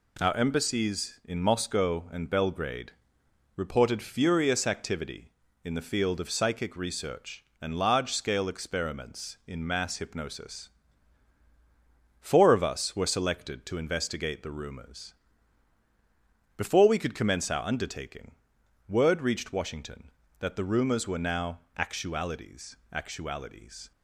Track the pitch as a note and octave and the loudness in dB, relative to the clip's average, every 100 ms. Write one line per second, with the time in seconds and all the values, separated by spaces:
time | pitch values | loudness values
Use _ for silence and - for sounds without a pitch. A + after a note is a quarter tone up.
0 | _ - F#2 F2 B2+ D3 - A#2+ A2 F#2+ | _ 0 0 4 2 2 0 0 0 -2
1 | - - - F2 F#2+ A2+ - G#2 F#2 E2+ | -6 -10 -6 0 2 2 2 2 2 0
2 | E2+ F2 D#2+ G2 G2 F2 D2 B1 A#1+ _ | -4 -8 0 2 2 -2 -6 -8 -12 _
3 | _ _ _ _ _ - F#2 A#2+ A#2+ A2+ | _ _ _ _ _ -8 0 4 4 2
4 | - - D3+ F3 D3 B2 A#2+ G2+ - F2+ | -4 0 4 4 4 2 0 -2 -4 -4
5 | D2 A1+ A#1+ _ _ _ F2 E2 D#2 G#2 | -4 -10 -16 _ _ _ -6 -6 -2 0
6 | F#2+ F2 E2+ - A2+ A2+ G#2+ F2+ F2+ - | 2 0 -4 0 0 0 -6 -6 -6 -6
7 | D#2 A#1+ - - _ _ D#2+ E2 G2 B2+ | -8 -10 -14 -18 _ _ -8 0 2 2
8 | C3 - - G2+ F#2+ F2+ - F#2 D#2+ C#2+ | 0 -4 0 0 0 -4 -4 -2 -2 -4
9 | A#1+ - - - - E2+ E2 F2+ F2 - | -12 -14 -14 -14 -10 -6 -2 -2 -2 -6
10 | D#2+ E2 D2 - - - - _ _ _ | -8 -8 -8 -10 -14 -16 -18 _ _ _
11 | _ _ _ _ _ _ _ _ _ _ | _ _ _ _ _ _ _ _ _ _
12 | _ _ - D3+ F#3+ G#2+ E2+ C2 - G2 | _ _ 4 8 10 8 4 -2 -4 -2
13 | F#2 G2 F2+ F2 - C2 - F2 D#2+ E2+ | 0 0 0 -2 -6 -12 -8 -8 -4 -2
14 | - D#2+ D#2+ C#2+ D#2 D2+ C#2+ C2+ - - | -4 -4 -6 -6 -8 -8 -10 -12 -16 -18
15 | - _ _ _ _ _ _ _ _ _ | -18 _ _ _ _ _ _ _ _ _
16 | _ _ _ _ _ - G#2 F3+ G#3 A3 | _ _ _ _ _ -6 4 8 8 6
17 | C3+ - G#2+ F#2 - D2+ D2+ B2 F2+ D#2 | 0 0 2 2 0 -2 -2 -2 -2 -6
18 | C2+ - - _ _ _ _ _ - G#2 | -12 -16 -20 _ _ _ _ _ -2 4
19 | D3 F3 B2+ A2+ - F#2+ F2+ D#2+ C#2 - | 4 4 0 0 -2 -4 -4 -8 -12 -16
20 | - _ _ _ F#2 - F#2+ A2+ C3 A#2+ | -20 _ _ _ -6 -2 2 2 4 0
21 | G2 F2 E2+ E2+ F2 E2+ _ - E2 - | 0 -2 0 0 -2 -6 _ -6 -4 -4
22 | F#2 D#2 F2 D#2 G1+ G1+ - - _ D#2+ | -6 -4 -4 -6 -12 -16 -18 -18 _ -10
23 | - - D#2 C#2+ A#1+ G#1 A1 - - _ | -8 -10 -8 -8 -10 -16 -20 -18 -20 _